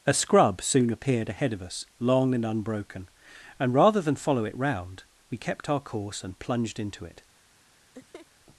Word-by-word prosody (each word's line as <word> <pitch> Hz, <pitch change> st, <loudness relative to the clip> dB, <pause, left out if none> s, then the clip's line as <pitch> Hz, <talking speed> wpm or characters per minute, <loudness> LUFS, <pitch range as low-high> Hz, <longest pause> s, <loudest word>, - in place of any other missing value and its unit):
A 140 Hz, -, +5 dB
scrub 145 Hz, -, +5 dB
soon 125 Hz, -4 st, +4 dB
appeared 115 Hz, -1 st, -2 dB
ahead 130 Hz, +2 st, -2 dB
of 100 Hz, -, -9 dB
us, 90 Hz, -1 st, -8 dB
long 130 Hz, +1 st, +3 dB
and 120 Hz, -2 st, -1 dB
unbroken, 105 Hz, -3 st, -5 dB, 0.5 s
and 125 Hz, -2 st, +1 dB
rather 205 Hz, -, +6 dB
than 155 Hz, -5 st, 0 dB
follow 130 Hz, -6 st, 0 dB
it 110 Hz, -, -8 dB
round, 95 Hz, -10 st, -4 dB, 0.3 s
we -, -, -7 dB
kept -, -, -7 dB
our 145 Hz, -1 st, +1 dB
course 105 Hz, -5 st, -8 dB
and 95 Hz, -1 st, -12 dB
plunged 120 Hz, -4 st, -4 dB
into 100 Hz, -5 st, -8 dB
it. 85 Hz, 0 st, -20 dB
115 Hz, 170 wpm, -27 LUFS, 105-135 Hz, 0.5 s, rather